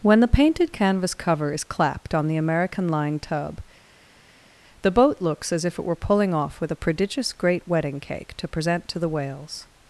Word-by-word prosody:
When 215 +1 +8
the 245 - +7
painted 320 +6 +4
canvas 190 -3 +1
cover 155 -4 -1
is 150 0 -4
clapped 165 0 -2
on 155 -1 +1
the 160 0 0
American 170 +3 0
line 150 -1 -1
tub, 150 0 -6 1.2
the 195 - +4
boat 255 +8 +6
looks 165 -1 -2
as 170 -1 0
if 175 -1 -3
it - - -6
were 170 -1 -1
pulling 205 +2 +2
off 150 -3 -2
with 165 - -4
a 165 - -3
prodigious 195 - -1
great 175 -1 0
wedding 150 -5 -1
cake - - -10
to 175 - -7
present 170 +1 -2
to 175 - -4
the 170 - 0
whales. 145 -1 -7
170 Hz, 195 wpm, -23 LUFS, 155-190 Hz, 1.2 s, When